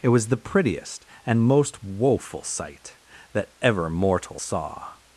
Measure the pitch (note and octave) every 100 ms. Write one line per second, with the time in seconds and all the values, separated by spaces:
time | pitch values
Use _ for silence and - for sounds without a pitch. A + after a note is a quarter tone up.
0 | B2+ A#2+ A2 B2+ - G3 D3+ D2+ - -
1 | - - - A#2 A#2 C#3 C#3+ - G2 G2
2 | C3 A2 - D2 - - D#2 C#2+ - -
3 | _ - - G#2 - _ C3 G2+ E2 E2
4 | F#2+ F2+ - - - F2+ D#2 - - -
5 | _